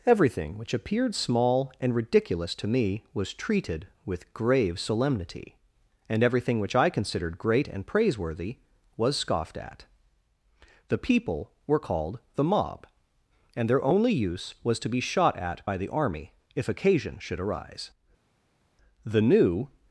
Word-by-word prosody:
Everything 135 - +4
which 115 +1 -9
appeared 240 +2 0
small 125 - +2
and 125 -1 0
ridiculous 115 - +1
to - - -6
me 105 -3 0
was 95 -2 -4
treated 100 - -2 0.2
with 90 -3 -8
grave 115 -6 +2
solemnity, 115 -4 -2 0.5
and 110 +1 +2
everything 125 -1 +3
which 100 +3 -3
I 145 +8 +6
considered 100 - -3
great 115 +7 +2
and 95 0 -9
praiseworthy 105 - -1 0.4
was - - +2
scoffed - - -2
at. - - -13 1.0
The - - +1
people 245 -3 0
were 150 +1 +4
called 80 - -4
'the - - +1
mob,' - - 0 0.7
and 120 -1 -1
their 135 +3 +4
only 215 +8 +4
use 95 - -2
was 115 -1 +1
to - - -4
be 125 +2 0
shot - - +3
at 85 +2 -7
by 100 -2 -2
the 100 +2 -5
army 135 - -2 0.2
if - - -4
occasion 190 -9 +1
should - - -7
arise. - - -6 1.1
The 110 -1 +2
new 100 -6 +5
115 Hz, 145 wpm, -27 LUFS, 95-140 Hz, 1.1 s, I